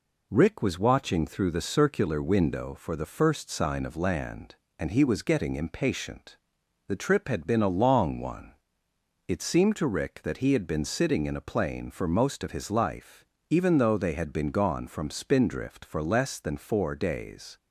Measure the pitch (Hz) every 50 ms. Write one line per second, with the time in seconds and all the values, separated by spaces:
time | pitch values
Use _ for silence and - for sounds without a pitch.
0 | _ _ _ _ _ _ 95 113 175 220 _ - - 98 80 85 98 117 127 135
1 | - - 98 85 78 - - - 101 90 78 85 - - - 151 147 143 - -
2 | 107 82 78 76 71 76 101 101 85 71 64 64 64 67 69 - - - 82 73
3 | 78 - - - 156 160 151 - - - - - 92 76 69 69 67 64 - 78
4 | 87 95 90 76 65 58 55 57 - - - _ _ _ _ - - 73 98 131
5 | 147 127 107 87 - - 160 143 82 69 65 69 82 85 - - 139 131 - -
6 | - - - - _ - - _ _ _ _ _ _ _ _ _ _ - 101 92
7 | - - 196 196 _ - 123 85 76 - 117 113 104 98 90 92 117 131 135 123
8 | 92 73 64 60 62 64 60 52 - - _ _ _ _ _ _ _ _ _ _
9 | _ _ _ _ _ - 92 - - - - 165 190 214 208 - 175 135 98 80
10 | 69 - _ - - 82 78 - 127 139 139 120 92 80 80 78 76 - - -
11 | 170 80 - 78 76 71 71 71 - - - 120 98 73 64 62 62 64 - -
12 | 95 82 82 104 127 139 - - - 85 - 73 - - 101 117 110 85 58 58
13 | - - - - _ _ _ _ _ _ 151 175 180 185 170 143 120 110 110 98
14 | - 87 73 78 82 73 69 80 73 73 69 101 101 95 73 64 64 - - -
15 | 78 73 - - - _ 147 131 120 85 69 64 57 58 - - - _ - 80
16 | 78 80 107 120 135 - - - - - 73 73 - - 113 104 92 76 73 71
17 | - 87 71 60 55 52 50 50 - - - _ _ _